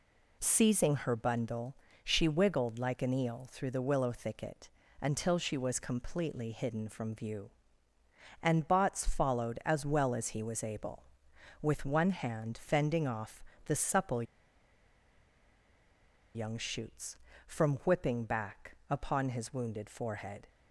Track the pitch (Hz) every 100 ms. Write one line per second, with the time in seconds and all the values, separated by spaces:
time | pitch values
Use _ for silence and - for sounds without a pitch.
0 | _ _ _ _ - - 220 208 156 143
1 | - 117 123 120 113 117 123 - - -
2 | - - 165 151 196 151 120 113 127 127
3 | 127 131 123 120 131 - 135 131 127 139
4 | 123 120 - - - - - _ _ -
5 | 139 143 185 175 - 143 127 123 - 123
6 | - 175 165 - 113 110 127 110 110 -
7 | 113 110 110 107 98 _ _ _ _ _
8 | _ _ - - 170 165 151 185 196 -
9 | - - 143 120 117 120 - 156 143 147
10 | 135 120 - 110 110 113 113 107 - -
11 | - - - - - - 151 143 139 151
12 | 180 180 127 113 113 113 - 151 151 165
13 | 143 110 110 - - - - 147 - 196
14 | - 120 117 _ _ _ _ _ _ _
15 | _ _ _ _ _ _ _ _ _ _
16 | _ _ _ 113 110 117 - - 110 -
17 | - - - - - - 151 135 - 180
18 | 156 120 110 113 101 - - - - 143
19 | - 139 135 120 110 131 117 107 101 -
20 | 120 104 98 104 - _ _